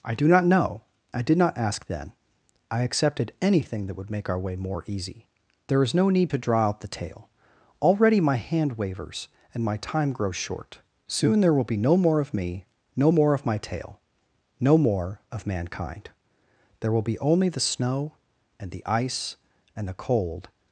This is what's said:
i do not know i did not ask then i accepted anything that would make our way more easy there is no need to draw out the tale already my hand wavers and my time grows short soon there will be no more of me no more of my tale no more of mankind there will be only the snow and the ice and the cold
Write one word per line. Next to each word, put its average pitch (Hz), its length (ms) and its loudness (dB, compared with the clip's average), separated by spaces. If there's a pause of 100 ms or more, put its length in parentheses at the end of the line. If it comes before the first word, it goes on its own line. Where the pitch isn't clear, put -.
i 117 120 -6
do 143 120 0
not 175 180 6
know 170 380 2 (300)
i 123 80 -4
did 156 160 2
not 180 200 2
ask 110 280 -4
then 76 280 -10 (560)
i 117 140 -2
accepted 135 580 -2
anything 131 460 0
that 92 100 -8
would 98 120 -12
make 104 200 -6
our 92 100 -2
way 92 160 -4
more 92 320 -6
easy 98 400 -10 (400)
there 139 160 2
is 123 100 0
no 185 160 4
need 185 220 2
to 143 80 -2
draw 113 320 2
out 107 120 -4
the 107 60 -10
tale - 420 -12 (520)
already 208 400 4
my 139 160 2
hand 147 400 -2
wavers 95 500 -6 (260)
and 117 100 -4
my 107 140 0
time 147 360 -2
grows 98 220 -2
short - 440 -10 (280)
soon - 320 2
there 175 140 6
will 135 100 4
be 110 140 -2
no 135 200 4
more 160 220 4
of 147 140 -4
me 90 320 -4 (300)
no 143 160 4
more 147 220 4
of - 120 -2
my 107 120 0
tale - 420 -10 (600)
no 139 160 6
more 101 460 0 (100)
of 110 140 -10
mankind 85 640 -6 (680)
there 110 120 0
will 110 120 0
be 110 160 -4
only 175 280 2
the 165 120 -4
snow 135 540 -4 (460)
and 90 120 -10
the 92 120 -12
ice 120 520 -4 (400)
and 107 120 -6
the 92 60 -8
cold 87 560 -2 (220)